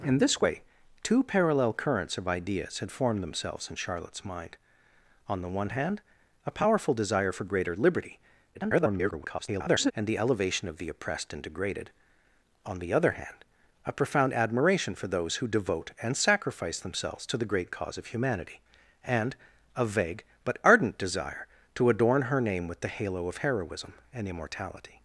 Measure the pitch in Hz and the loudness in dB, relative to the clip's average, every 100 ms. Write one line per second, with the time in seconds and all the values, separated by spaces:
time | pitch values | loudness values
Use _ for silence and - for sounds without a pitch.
0 | 143 135 277 - 90 - - _ - - | 2 4 4 4 2 0 -14 _ -20 -12
1 | - 240 262 196 165 143 120 - - 113 | 2 2 4 2 4 4 2 2 0 0
2 | 85 - 92 90 90 95 76 - 101 - | 0 -4 -2 -2 -2 -4 -4 -8 -10 0
3 | 127 107 85 - 90 - - - - 85 | 0 0 -2 -6 -6 -8 -10 -8 -6 -6
4 | 82 - 101 87 82 - _ _ _ _ | -8 -12 -10 -10 -12 -18 _ _ _ _
5 | _ _ - 95 90 95 101 113 156 208 | _ _ -6 -4 -2 -4 -2 -2 -2 -4
6 | _ _ _ _ - - 208 214 - 113 | _ _ _ _ -10 0 2 4 2 0
7 | 101 101 95 - 95 95 87 85 160 147 | 2 2 2 -2 -2 0 0 2 2 2
8 | - - _ _ _ - 208 175 151 95 | -6 -18 _ _ _ -8 0 2 4 2
9 | 78 78 - 80 - 98 175 160 277 117 | 0 -2 -6 -6 -4 -2 2 4 4 0
10 | 104 101 117 110 95 - 95 76 80 - | 0 2 2 4 2 0 -4 -6 -8 -6
11 | - 80 - 76 78 78 98 - - _ | -4 -4 -6 -8 -8 -4 -4 -4 -10 _
12 | _ _ _ _ _ _ - 90 87 120 | _ _ _ _ _ _ -10 -6 0 2
13 | 165 - 71 - - _ _ _ - - | 2 0 -12 -16 -20 _ _ _ -10 -2
14 | 143 151 135 120 113 117 160 190 - 90 | 0 2 2 2 0 4 2 2 -2 -6
15 | 98 90 82 - 120 107 92 82 - - | -2 -2 -2 -4 0 0 0 -2 -4 -8
16 | 113 131 - 202 - - 87 - 92 - | -4 0 2 2 0 -6 -6 -6 -6 -6
17 | 87 - - 123 110 98 85 - 78 92 | -6 -6 -6 -2 0 0 0 -6 -6 -8
18 | - 113 135 101 - - _ - _ _ | -6 -2 0 -2 -4 -14 _ -20 _ _
19 | - 120 113 - - _ _ - 117 104 | -2 0 0 -6 -18 _ _ -2 0 2
20 | 82 101 - _ - - - 233 123 - | 0 -4 -14 _ -6 4 6 8 4 -2
21 | 95 90 69 - - - _ - 123 110 | -4 -2 -4 -8 -14 -18 _ 4 4 6
22 | 117 135 123 135 113 92 87 87 82 - | 6 6 2 2 2 0 -2 -6 -8 -4
23 | 101 92 87 - 147 117 80 82 87 - | -4 -2 -4 -2 0 0 -2 -8 -12 -18
24 | _ 123 98 87 76 - 95 - - - | _ -8 -6 -6 -8 -8 -8 -10 -18 -20